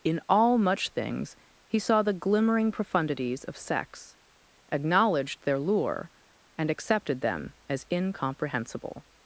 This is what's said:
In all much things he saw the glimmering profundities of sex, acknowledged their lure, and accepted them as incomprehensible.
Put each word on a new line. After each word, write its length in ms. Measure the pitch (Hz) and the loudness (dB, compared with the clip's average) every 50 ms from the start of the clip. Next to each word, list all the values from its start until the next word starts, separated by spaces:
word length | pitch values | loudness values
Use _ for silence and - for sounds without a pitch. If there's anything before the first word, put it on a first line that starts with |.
| _ | _
In 180 | 165 160 160 - | 0 -2 -2 0
all 300 | - 190 208 226 240 247 | 2 4 6 6 6 4
much 320 | 233 202 180 180 - - - | 4 4 2 2 0 -4 -4
things 460 | _ 120 107 113 117 127 143 - - - _ _ _ _ _ | _ -4 -4 -4 -4 -6 -6 -8 -12 -20 _ _ _ _ _
he 120 | _ - 214 | _ -2 -2
saw 220 | - - 226 214 | 2 4 2 4
the 120 | 208 208 196 | 4 2 -2
glimmering 580 | 175 - 196 208 214 220 226 226 226 220 220 | -2 0 2 2 4 4 4 2 2 2 0
profundities 760 | - - 208 - - 180 156 151 143 131 127 123 123 135 - | 0 -2 -4 0 0 0 2 0 -2 -2 -2 -4 -4 -6 -8
of 100 | - - | -12 -12
sex, 640 | - - - 160 104 - - - - - - - _ _ _ _ _ _ _ _ _ _ _ | -12 -4 -2 -2 -2 -2 -6 -14 -20 -20 -20 -20 _ _ _ _ _ _ _ _ _ _ _
acknowledged 720 | 160 143 143 160 175 190 220 220 175 143 139 139 - _ - | -4 -2 0 2 4 4 4 4 2 0 0 -4 -8 _ -2
their 160 | 147 139 139 | 0 0 0
lure, 520 | 143 175 214 196 139 101 69 - - - _ _ _ _ _ _ _ _ _ | 0 0 0 2 0 0 -2 -4 -8 -10 _ _ _ _ _ _ _ _ _
and 120 | - 156 151 | -4 -2 -2
accepted 520 | 156 - - - 220 208 - - 139 131 | -2 -4 -2 -2 -2 0 0 -4 -4 -2
them 320 | 123 113 92 78 73 - - _ _ - | -2 -2 -2 -2 -6 -10 -12 _ _ -6
as 160 | 143 131 - _ | -6 -6 -4 _
incomprehensible. 1120 | 175 175 185 190 190 - - 135 135 - 151 143 - 123 117 - - - - - - - - _ _ _ _ | -4 -2 -2 -4 -4 -4 -4 -4 -4 -4 -6 -4 -4 -6 -6 -6 -10 -10 -10 -10 -12 -12 -16 _ _ _ _